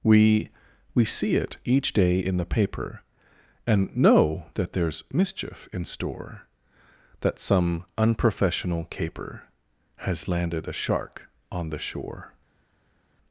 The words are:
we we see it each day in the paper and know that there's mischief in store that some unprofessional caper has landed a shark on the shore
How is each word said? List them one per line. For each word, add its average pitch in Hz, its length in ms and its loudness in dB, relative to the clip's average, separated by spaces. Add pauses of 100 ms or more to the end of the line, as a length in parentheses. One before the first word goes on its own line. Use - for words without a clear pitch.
we 107 460 6 (440)
we 117 120 4
see 202 300 0
it - 280 -2
each 131 300 0
day 92 260 4
in 92 200 0
the 87 100 -2
paper - 560 -2 (640)
and 101 280 2
know 117 600 4
that 92 180 -4
there's 85 400 -2
mischief - 600 -4
in 87 120 -4
store - 640 -10 (720)
that - 200 0
some 87 440 0 (120)
unprofessional 98 960 0
caper - 580 -8 (480)
has - 300 -4
landed 87 400 -2
a 76 60 -8
shark - 580 -4 (180)
on 85 200 -6
the 78 100 -6
shore - 560 -10 (960)